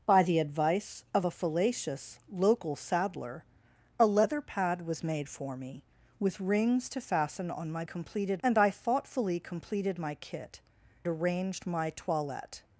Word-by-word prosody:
By 190 -3 +9
the 170 -2 +3
advice 160 +5 0
of 195 -3 +4
a 175 - +2
fallacious 170 - -1
local 190 -6 +3
saddler, 180 +8 -2 0.6
a 230 - +9
leather 215 +8 +4
pad 180 -8 -2
was 165 -1 -4
made 155 -3 -2
for 135 -2 -7
me 130 +1 -11 0.4
with 195 0 +1
rings 220 +6 +2
to 265 - -4
fasten 170 -1 -1
on 165 -2 -6
my 165 +1 -4
completed; 195 +3 -4
and 245 -4 +5
I 205 0 +8
thoughtfully 235 -4 -1
completed 195 +3 -4
my 155 -3 -4
kit - - -11 0.5
arranged 180 +3 -1
my 160 -3 -1
toilette. 150 -6 -4
180 Hz, 145 wpm, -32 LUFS, 160-205 Hz, 0.6 s, By